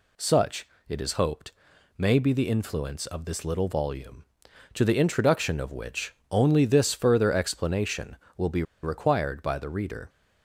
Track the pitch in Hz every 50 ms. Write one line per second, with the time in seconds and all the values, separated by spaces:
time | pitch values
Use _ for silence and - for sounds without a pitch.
0 | _ _ _ _ - - 160 139 - - - - - _ _ _ _ - 85 -
1 | - - - - 95 78 76 _ - - _ _ _ _ _ _ _ _ _ -
2 | 92 101 120 139 131 139 131 127 131 - 110 110 104 - - 80 71 69 71 -
3 | - - - 82 82 85 82 - - 78 - 87 95 92 - 78 73 73 67 65
4 | 65 - - - - _ _ _ _ - _ - - _ - - 120 107 - 117
5 | 151 175 - - 113 135 160 - - - 82 71 65 65 69 64 58 62 - -
6 | - - _ _ _ _ - 104 123 147 151 151 139 113 131 143 135 - - -
7 | - 123 120 113 107 107 - 92 90 - - - 90 85 92 101 104 - - -
8 | - - - _ _ _ _ - 90 87 82 87 82 _ _ _ - 80 78 -
9 | - 151 147 107 76 69 67 71 - 78 71 71 - 73 80 98 104 - 58 55
10 | - - _ _ _ _ _ _